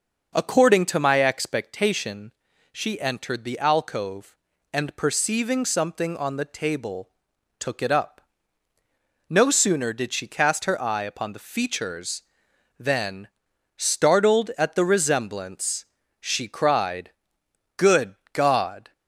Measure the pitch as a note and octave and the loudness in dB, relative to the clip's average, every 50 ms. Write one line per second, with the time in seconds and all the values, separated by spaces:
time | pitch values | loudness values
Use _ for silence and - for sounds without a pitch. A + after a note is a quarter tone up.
0 | _ _ _ _ _ _ _ E3+ - - - B3+ B3+ B3+ G3+ F#3+ F3+ - - D#3+ | _ _ _ _ _ _ _ -2 -2 2 6 6 8 8 8 6 4 0 0 2
1 | D3 C#3 C#3 C#3 C3+ C3 B2+ - - - - A#2 - _ - - G#3 G#3+ F#3+ - | 2 4 4 4 4 2 2 -2 -8 -4 -4 -6 -6 _ -4 -2 0 0 0 -2
2 | - A2 G2+ G2+ G#2 A2+ _ _ _ _ _ _ _ _ _ - - G#3+ A3 - | -6 -8 -10 -10 -14 -18 _ _ _ _ _ _ _ _ _ -8 -6 -6 -6 -4
3 | - C3 B2 A#2 - - B2+ A#2 A2+ B2 B2 - C#3+ D3+ D3+ D#3+ D3+ - - A#2 | -4 -4 -4 -6 -6 -8 -8 -6 -6 -10 -8 -2 0 2 2 2 0 -4 -6 -6
4 | G2+ F#2+ G2 G2 - - _ _ _ _ _ _ _ _ - C#3+ D3 C#3+ _ - | -6 -6 -10 -12 -16 -20 _ _ _ _ _ _ _ _ -4 -4 -4 -4 _ -2
5 | - D3 - - - - G#3+ A#3 A#3+ A3 C4 B3+ B3+ - - F3 D#3 E3+ - - | -2 -2 0 0 -2 -2 -2 -2 -2 -2 -2 -2 -2 -2 -2 -2 -2 -4 -4 -6
6 | E3+ E3 E3+ - C#3+ C#3 C#3 C3+ D3 _ - - D#3 D#3 D#3 C#3 B2 G#2+ F#2+ F#2 | -6 -6 -4 -6 -6 -6 -4 -4 -6 _ -8 -6 -4 -4 -4 -4 -6 -8 -10 -10
7 | G2 _ _ _ _ _ _ _ _ _ _ _ - - - - B2+ B2 C#3+ D3 | -12 _ _ _ _ _ _ _ _ _ _ _ -8 -8 -6 -4 -2 0 0 0
8 | - - _ _ _ _ _ _ _ _ _ _ _ _ _ _ _ _ _ _ | 0 -4 _ _ _ _ _ _ _ _ _ _ _ _ _ _ _ _ _ _
9 | _ _ _ _ _ _ D#3+ F#3 A#3+ C#4 C#4 - - G#3+ E3+ C#3+ B2 A#2 A2+ A#2 | _ _ _ _ _ _ 4 4 4 4 4 2 2 2 2 0 0 -4 -2 -4
10 | B2 A#2 - - A#2+ - - - D3+ D3 D#3 - - G3 F#3+ - B2+ A2+ G#2+ G#2 | -6 -4 -4 -8 -8 -8 0 2 2 2 2 0 -2 -2 -2 -2 -2 -2 -2 -2
11 | G#2 G#2 _ - A2+ G#2+ G2+ G#2+ - - - A#3 A#3+ B3 - - A2+ F#2+ E2+ E2+ | -4 -6 _ -8 -8 -8 -8 -14 -18 -10 -6 -6 -4 -4 -4 -6 -6 -6 -8 -8
12 | F2+ - - - _ _ _ _ _ _ _ _ _ _ _ _ A#2+ C#3 C#3 B2 | -8 -8 -10 -10 _ _ _ _ _ _ _ _ _ _ _ _ -2 -2 -2 -2
13 | G#2+ G2 F#2+ F#2+ G2+ _ _ _ _ _ _ _ _ _ _ - - - - - | -2 -6 -8 -12 -18 _ _ _ _ _ _ _ _ _ _ -6 -4 -4 0 4
14 | - D3 F3 G3+ G3 G#3+ A3 A3+ A3+ A3 - - D#3 D#3+ - F#3+ F3+ F3 G3 G3+ | 4 6 6 6 6 4 4 4 0 -2 -2 -2 -2 0 2 0 2 2 2 2
15 | D3+ D3 D3 C3 A2+ G2+ G2+ G2+ F#2 F#2+ F#2+ - - - - - - _ _ _ | 2 0 0 0 0 -6 -8 -10 -10 -10 -10 -8 -6 -6 -6 -6 -10 _ _ _
16 | _ _ _ _ - - - - B2+ G#2 - - D#3 D3 C#3+ A#2+ G2 F#2 F2+ F2+ | _ _ _ _ -8 -6 -6 -6 -6 -8 -4 2 2 4 4 4 0 -2 -6 -8
17 | F2 - _ _ _ _ _ _ _ _ _ _ _ _ _ - E3+ G3 F#3+ D#3 | -10 -14 _ _ _ _ _ _ _ _ _ _ _ _ _ 2 4 6 6 6
18 | A#2+ F#2+ F#2+ _ _ _ _ - C#3+ C#3+ C3+ A#2 F#2+ F2 G2+ G2+ A2 - _ _ | 2 -2 -10 _ _ _ _ 2 4 4 4 2 0 -2 -8 -16 _ -20 _ _
19 | _ | _